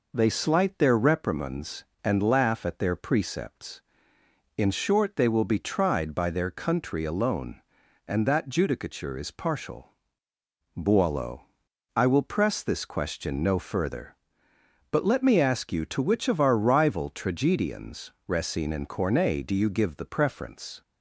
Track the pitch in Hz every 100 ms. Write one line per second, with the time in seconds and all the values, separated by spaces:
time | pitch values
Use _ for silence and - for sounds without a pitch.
0 | _ 120 113 - - 160 190 _ 143 117
1 | 127 160 - 73 69 67 80 - _ _
2 | 110 101 104 131 120 113 90 - 92 87
3 | - 120 - - 57 _ - - _ _
4 | _ _ _ _ _ - 101 - - 202
5 | 202 - 120 110 107 104 - - 190 107
6 | 80 76 87 85 90 - - 170 - 82
7 | 78 85 123 87 62 - _ _ _ _
8 | - 104 107 151 143 165 185 135 80 -
9 | 71 67 76 - 170 147 - 58 - _
10 | _ _ _ _ _ _ _ - 85 104
11 | 85 71 60 60 _ _ _ _ _ -
12 | 127 139 135 - 208 - - 85 - -
13 | 73 - 80 69 90 92 - 101 73 62
14 | - _ _ _ _ _ _ _ _ 156
15 | 190 262 262 202 135 127 - 82 78 -
16 | 135 226 - 170 139 117 110 139 156 95
17 | 71 - 95 90 143 165 82 52 55 -
18 | - _ - 85 82 - 78 78 71 -
19 | 92 131 180 73 64 98 107 95 101 73
20 | - - 147 - 60 - - - _ _